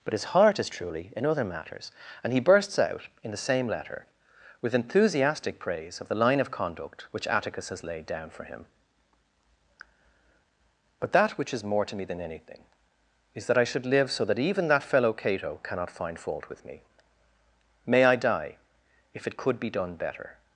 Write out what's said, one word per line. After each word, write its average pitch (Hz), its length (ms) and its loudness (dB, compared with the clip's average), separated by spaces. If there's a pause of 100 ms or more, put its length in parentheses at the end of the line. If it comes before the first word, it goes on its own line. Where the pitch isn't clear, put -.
But - 100 -2
his 107 120 -2
heart 202 340 6
is - 100 -2
truly 87 460 -8
in 113 100 -2
other 151 180 0
matters, 85 480 -8 (320)
and 120 100 -2
he 127 60 4
bursts 196 400 4
out, 98 280 0 (160)
in 113 80 -8
the 104 60 -6
same 131 300 0
letter, - 380 -6 (560)
with 120 140 -2
enthusiastic 143 840 2
praise 85 420 -6
of - 60 -12
the - 80 -2
line 120 240 4
of 127 120 0
conduct 85 600 -6
which - 160 -6
Atticus - 420 -2
has 92 140 -8
laid 82 220 -8
down 80 240 -8
for 80 140 -16
him." 71 220 -14 (2250)
But 104 140 -4
that 202 240 4
which - 160 -4
is 113 100 -4
more 104 220 0
to - 100 -10
me 98 80 -6
than 90 180 -6
anything - 440 -12 (680)
is 113 120 -10
that 123 100 4
I 123 60 6
should 123 220 -2
live 135 260 4
so - 140 0
that 101 140 2
even 180 280 0
that 143 160 4
fellow 123 300 4
Cato 92 500 -2
cannot 90 280 -4
find 82 280 -8
fault 73 300 -6
with - 160 -14
me. 71 160 -16 (1040)
May 127 180 6
I 127 120 8
die, 107 420 -2 (560)
if - 140 -14
it 104 100 -6
could 123 220 0
be 117 100 -4
done 90 260 -4
better. - 440 -8 (160)